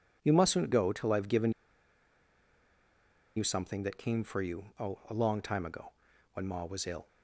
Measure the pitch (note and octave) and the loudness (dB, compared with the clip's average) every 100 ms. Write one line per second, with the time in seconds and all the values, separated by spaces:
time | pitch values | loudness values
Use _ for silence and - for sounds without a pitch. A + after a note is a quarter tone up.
0 | _ _ D3 D#3+ F#3 F3+ D#3 A#2+ F#2+ G#2 | _ _ 4 6 6 2 2 2 2 0
1 | A2 G#2 G2+ A2+ A2+ - _ _ _ _ | 0 0 2 2 2 0 _ _ _ _
2 | _ _ _ _ _ _ _ _ _ _ | _ _ _ _ _ _ _ _ _ _
3 | _ _ _ A2 G#2 F#2+ F#2 G2+ G2 - | _ _ _ -4 -2 -2 -4 -4 -4 -4
4 | - A2+ G#2 G2 F#2 E2+ G2 - G#2+ F#2+ | -2 -2 -2 -4 -4 -6 -10 -8 -8 -8
5 | - A2 A2+ G#2+ - G2+ E2 - - _ | -6 0 2 0 -2 -4 -4 -8 -16 _
6 | _ _ _ - F#2+ F2+ E2+ F#2+ F#2+ D#2+ | _ _ _ -8 -6 -6 -6 -6 -6 -8
7 | - _ | -10 _